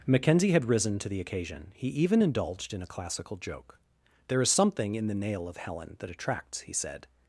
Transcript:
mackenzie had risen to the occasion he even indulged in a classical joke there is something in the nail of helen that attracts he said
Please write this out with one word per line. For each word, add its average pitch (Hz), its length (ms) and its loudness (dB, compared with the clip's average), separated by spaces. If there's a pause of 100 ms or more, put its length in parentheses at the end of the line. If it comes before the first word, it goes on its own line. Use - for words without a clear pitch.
mackenzie 156 460 6
had 160 140 4
risen 110 340 2
to 101 100 -6
the 98 120 -4
occasion 90 540 -8
he 127 140 -6
even 175 320 4
indulged 107 520 0
in 95 100 -6
a 90 40 -10
classical 90 500 -8
joke - 420 -12 (500)
there 131 120 2
is 120 100 4
something 123 440 4
in 110 140 -2
the 104 60 -2
nail 101 340 -4
of 85 100 -12
helen 82 420 -10
that 95 100 -8
attracts - 520 -6
he 87 100 -16
said 71 340 -6 (220)